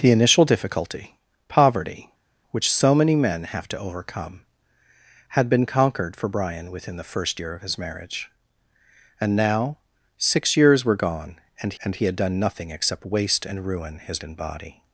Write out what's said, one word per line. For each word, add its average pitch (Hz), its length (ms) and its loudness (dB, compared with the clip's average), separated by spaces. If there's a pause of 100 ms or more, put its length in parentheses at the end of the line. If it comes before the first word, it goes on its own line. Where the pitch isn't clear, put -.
The 127 100 8
initial 117 340 6
difficulty - 680 -2 (340)
poverty, 117 600 2 (420)
which - 200 -2
so 139 220 4
many 156 220 4
men 92 300 -2
have 85 240 -8
to - 100 -8
overcome, 90 640 -10 (880)
had 123 200 0
been 123 160 4
conquered 127 500 0
for 107 140 -6
Brian 87 400 -6
within 90 280 -10
the 85 140 -12
first - 300 -6
year 82 160 -8
of 85 80 -14
his 95 160 -6
marriage. 87 500 -10 (920)
And 101 160 0
now 110 420 0 (400)
six - 380 -2
years 143 280 8
were 110 120 4
gone, 82 400 -4 (260)
and 101 120 -4 (100)
and 98 120 -4
he 110 100 -2
had 92 100 -2
done 95 240 -2
nothing 90 300 -4
except - 340 -6
waste 101 400 -2
and 98 220 -8
ruin 82 320 -6
his - 240 -10
and 78 140 -14
body. 80 460 -10 (100)